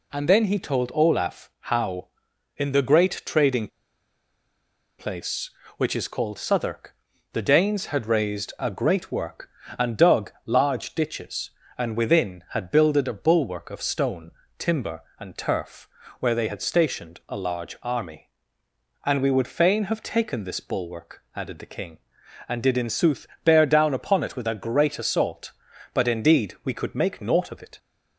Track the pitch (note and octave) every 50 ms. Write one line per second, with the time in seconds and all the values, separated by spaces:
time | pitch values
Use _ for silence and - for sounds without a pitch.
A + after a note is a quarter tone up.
0 | _ _ - D3 D3 C#3+ F#3+ A3+ A3+ F#3 G3+ G3 - - D3 B2+ B2 A#2+ - D#3
1 | D#3 E3+ C#3+ G2 F2+ E2+ - - - _ _ _ - - B2+ A#2+ A2+ G2 F#2 F2+
2 | - _ _ _ _ _ _ _ _ _ _ - C#3+ C#3+ C3 C#3 C3 A2 C#3+ E3
3 | F#3 F#3 - - _ - - D#3 D3 C#3 B2 A#2+ A2 - _ _ _ _ _ _
4 | _ _ _ _ _ _ _ _ _ _ _ _ _ _ _ _ _ _ _ _
5 | - A2+ F#2+ F2 - - - - - - _ _ - - - _ C3 A#2+ - A#2
6 | - - - - A#2 G#2+ G#2 - - - G3+ F#3+ - F#2+ E2+ - - - _ _
7 | _ _ _ _ _ _ - A#2+ G2+ C3 C#3 E3 F#3+ G#3 G#3+ G3 - - - C#3
8 | A2 G#2+ A2+ G#2+ G#2+ G#2 G#2 G#2 - - - - C3 A#2+ F#2+ - A#2 D3 F#3 F#3
9 | - - C3 G2+ E2+ E2 - - - _ _ _ - - - - B2 A#2+ A2+ G2+
10 | D#3+ F3+ D3+ A2+ G2+ - _ _ _ - A#2 B2+ C#3+ C#3+ C3+ A2+ - - _ -
11 | D#3 - - - - - - - - - _ _ _ _ _ - B2 A#2 A2 A2+
12 | A#2 A2+ E3 E3+ B2 G2 F2+ F2+ - _ - A2+ F#2+ F2+ - D3+ D#3 D#3 C#3 D3
13 | C3 B2+ A2+ - _ D#3 F3 E3+ C3+ F#2 F2+ E2+ - - G2+ - - - - -
14 | C#3+ B2+ G2 E2+ E2 E2+ _ _ _ _ _ _ - - E3+ D3 G2+ E2+ E2 E2
15 | _ _ _ _ G2+ F#2+ F#2+ - - - C3 F2 D2+ - - - - _ _ _
16 | - - - _ - B2 A#2 A#2 A2+ G#2+ G#2 G2+ - - - F3 E3 D3 - -
17 | F2+ D#2+ E2+ - _ - B2 G#2 F#2 F2+ F2 F2 E2+ E2+ - - - B2 B2 A#2+
18 | G2 E2 D#2 D#2+ _ _ _ _ _ _ _ _ _ _ _ _ _ _ _ _
19 | - D3 C#3+ C#3 C3 C#3 C3 C3 B2+ - - - E3+ F3+ G3+ A3 G#3 F3 G#3+ G#3+
20 | - - - A#3 A3+ - - A2+ G2 F#2 F2 - _ _ A2+ G2 F2+ E2+ F2 E2+
21 | - _ - - _ _ _ G2+ F#2+ F2+ F2 D#2+ F2 _ - - F#2+ E2+ D#2+ _
22 | _ _ _ _ _ - - - - - A#2+ A#2+ A2+ C3+ A#2+ B2 A#2+ A#2 - -
23 | - E3 C#3 - - _ - _ _ E3 D#3+ D#3 D#3 C3+ D3 D3+ D#3 D3+ C#3 B2
24 | - - G3 F3+ A#2+ F#2+ - C3 A2 A2+ A2+ G2+ - A2+ A#2 C#3 D3+ D3 - -
25 | A2 - - F3 C3 F2+ - _ - - _ _ _ _ - - - _ _ C3+
26 | A#2+ B2 A#2 A2+ A2 D3+ E3 C#3 G#2+ G2 - _ _ C3+ A#2+ - - A2+ - B2
27 | E3 F#3+ - - G#2+ G#2+ C3+ F3+ E3+ - - - - - - - _ _ _ _
28 | _ _ _